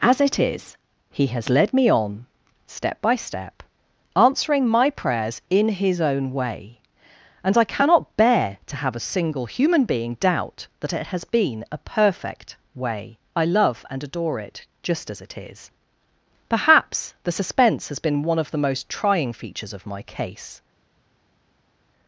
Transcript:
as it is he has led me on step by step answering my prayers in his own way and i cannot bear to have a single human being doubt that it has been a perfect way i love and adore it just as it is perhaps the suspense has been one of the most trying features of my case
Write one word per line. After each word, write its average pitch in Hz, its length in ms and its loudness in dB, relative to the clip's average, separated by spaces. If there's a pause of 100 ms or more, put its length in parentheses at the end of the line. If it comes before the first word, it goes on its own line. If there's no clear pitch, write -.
as 240 180 4
it 285 200 2
is - 380 -2 (340)
he 139 160 2
has 117 220 -4
led 143 240 4
me 262 160 4
on 110 360 0 (400)
step - 360 -8
by 240 140 2
step - 460 -10 (540)
answering 262 520 2
my 233 220 2
prayers 117 600 -2
in 208 200 4
his 185 320 0
own 135 320 0
way 120 460 -6 (640)
and 196 120 2
i 233 100 4
cannot 285 520 2
bear 180 480 2
to - 120 -10
have 123 180 -2
a 120 120 -8
single 156 380 -2
human 294 380 2
being 120 320 -2
doubt 147 500 -2 (140)
that - 120 -6
it 147 220 -4
has 175 100 -4
been 127 480 -2
a 151 60 -8
perfect - 800 -2 (160)
way 110 460 -6 (160)
i 165 100 2
love 175 460 2
and 135 120 -6
adore 151 360 -4
it - 260 -12 (160)
just 165 300 -4
as 101 100 -10
it - 160 -16
is 101 320 -16 (800)
perhaps - 640 2 (100)
the 180 80 -2
suspense 202 580 0
has 143 100 -8
been 147 240 0
one 165 160 2
of 156 100 -4
the - 80 -4
most 139 320 -2
trying 170 440 0
features 101 400 -12
of 98 120 -14
my 101 160 -8
case - 600 -10 (1400)